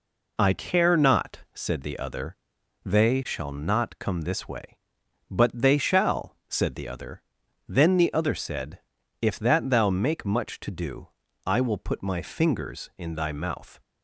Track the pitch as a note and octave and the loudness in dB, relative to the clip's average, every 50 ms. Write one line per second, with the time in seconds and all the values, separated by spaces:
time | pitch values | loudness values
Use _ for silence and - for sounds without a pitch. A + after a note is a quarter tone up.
0 | _ _ _ _ _ _ _ - G#2 F#2+ F#3+ - - - - F3 E3+ F3 F3 D#3+ | _ _ _ _ _ _ _ 2 4 4 4 0 -2 -2 0 2 4 4 4 6
1 | D3 C#3 A#2+ - - - - - - _ _ - - - E2 C#2+ C2 D2 C#2 - | 6 6 4 4 0 -4 -14 -20 -20 _ _ -10 -4 -2 -2 -2 -2 -6 -6 -6
2 | C2 C2+ B1+ C2 C2+ D#2+ - _ _ _ _ _ _ _ _ _ _ F#2 F#2 G#2 | -6 -6 -4 -6 -6 -6 -8 _ _ _ _ _ _ _ _ _ _ 2 4 4
3 | A2 A#2 C3 C3+ C3+ - - - D#2 C#2+ C#2+ C#2+ D2+ F2+ G#2 A2+ A#2+ - - _ | 4 4 2 0 -4 -6 -8 -6 -6 -6 -6 -4 -2 0 0 0 -2 -4 -8 _
4 | - G2+ F#2 E2+ D#2 E2+ F#2 - - - C#2 A1+ - _ _ _ _ _ _ _ | -4 -2 -2 -2 -2 -2 -4 -4 -6 -8 -10 -10 -10 _ _ _ _ _ _ _
5 | _ _ _ _ _ _ G2 F2+ A#2+ A#2 - A#2+ B2 C3+ C#3 D3 - - - F#3 | _ _ _ _ _ _ 2 2 2 2 2 2 4 4 4 4 2 2 2 2
6 | G#3+ D#3+ E2 - - - _ _ _ _ - - G2+ D#2 C2 C#2+ C#2+ A#1+ B1 B1 | 2 2 -2 -2 -4 -10 _ _ _ _ -2 0 0 0 -2 -6 -8 -8 -8 -8
7 | B1+ B1 - - _ _ _ _ _ _ _ _ _ - - B2+ D3 F3+ F#3 F3+ | -10 -12 -12 -14 _ _ _ _ _ _ _ _ _ -2 4 4 4 6 6 4
8 | F3 - - D#3 D#3+ D3+ F#2+ - - - D#2+ C2+ C2 D2 D#2+ - _ _ _ _ | 2 2 2 0 0 0 -4 -4 -6 -6 -6 -6 -6 -8 -12 -18 _ _ _ _
9 | _ _ _ _ - G#2+ - - G#2 A#2 D3 E3 A#2 C3+ B2+ A#2 A2 G2+ F#2 F#2 | _ _ _ _ -2 -2 -2 0 2 2 2 2 2 2 2 4 4 4 2 2
10 | G#2 C#3 D#3+ - - G2+ G2+ A#2+ - - - - - - F2+ E2 F2 D2 B1 A1 | 0 0 -2 -2 -2 -2 -2 -2 -2 -6 -10 -10 -8 -8 -6 -4 -6 -6 -6 -8
11 | D2 _ _ _ _ _ _ _ _ F#2 - A2+ C3 A#2+ G#2+ F#2 _ - A#2+ - | -12 _ _ _ _ _ _ _ _ 0 0 0 2 0 -2 -2 _ -4 -4 -2
12 | - G2 F#2 E2+ D#2 - - - D#3+ E3+ B2 E2 C#2+ A1 A#1+ - - - _ - | -2 -2 -2 -2 -4 -8 -2 0 0 2 2 0 -4 -8 -10 -12 -16 -18 _ -8
13 | E2+ E2+ E2 D#2 D#2 D#2 D2+ D2 E2 F2+ C#2 - - - - - _ _ _ _ | -6 -6 -4 -2 -4 -4 -4 -4 -4 -4 -6 -6 -10 -20 -20 -20 _ _ _ _